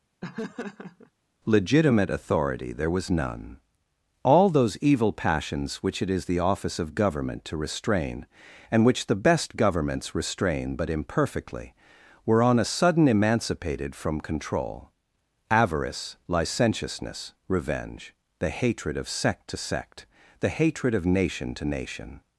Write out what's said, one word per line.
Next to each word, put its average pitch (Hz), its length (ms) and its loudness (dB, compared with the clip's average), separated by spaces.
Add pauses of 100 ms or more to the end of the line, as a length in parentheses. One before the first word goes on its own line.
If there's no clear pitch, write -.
(1400)
Legitimate 113 640 4
authority 69 640 -2
there 73 200 -2
was 92 200 -2
none. 60 460 -4 (640)
All 165 260 6
those 131 320 2
evil 117 320 4
passions 76 680 -2
which - 220 -4
it 101 80 -2
is 92 180 -2
the 87 120 0
office 90 400 -2
of 78 160 -6
government 71 520 -2
to 82 100 -8
restrain, 73 720 -4 (420)
and 113 160 6
which 120 220 2
the 117 80 2
best 151 400 2
governments 80 580 0
restrain 73 600 -2
but 82 120 -4
imperfectly, 73 840 -4 (520)
were 113 180 4
on 120 160 6
a 101 40 2
sudden 165 440 4
emancipated 90 880 0
from 78 260 -4
control; 67 680 -6 (580)
avarice, 82 680 0 (120)
licentiousness, 82 1040 -2 (140)
revenge, 65 680 -4 (260)
the 85 100 -2
hatred 92 480 -4
of 69 100 -8
sect - 400 -4
to - 80 -8
sect, - 500 -8 (340)
the 104 100 0
hatred 151 440 0
of 87 120 0
nation 90 480 0
to - 100 -8
nation. 64 560 -6 (200)